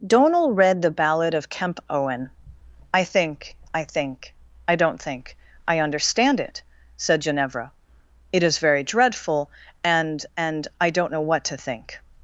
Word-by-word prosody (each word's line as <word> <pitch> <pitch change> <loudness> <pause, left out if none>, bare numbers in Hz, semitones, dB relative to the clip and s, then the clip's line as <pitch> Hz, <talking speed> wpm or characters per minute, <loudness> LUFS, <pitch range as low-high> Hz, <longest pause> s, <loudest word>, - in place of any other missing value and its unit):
Donal 300 - +5
read 185 -4 +4
the 175 - +3
ballad 160 +1 +1
of 150 -4 -3
Kemp 180 -2 -5
Owen. 130 -3 -3 0.6
"I 185 - +4
think 170 -5 -2 0.2
I 160 0 -2
think 130 - -6 0.3
I 170 - +5
don't 165 -2 +1
think 135 -4 -10 0.3
I 170 -1 +3
understand 160 - +2
it," - - -7 0.3
said 160 - +2
Ginevra. 135 -6 -2 0.6
"It 185 - +3
is 165 -4 +4
very 150 -3 +3
dreadful, 165 - +1 0.3
and 160 -3 +1
and 160 -2 -2
I 175 -1 +4
don't 175 0 -1
know 160 - -2
what 155 0 0
to 140 - -3
think. 130 -4 -10
160 Hz, 150 wpm, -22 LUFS, 145-175 Hz, 0.6 s, Donal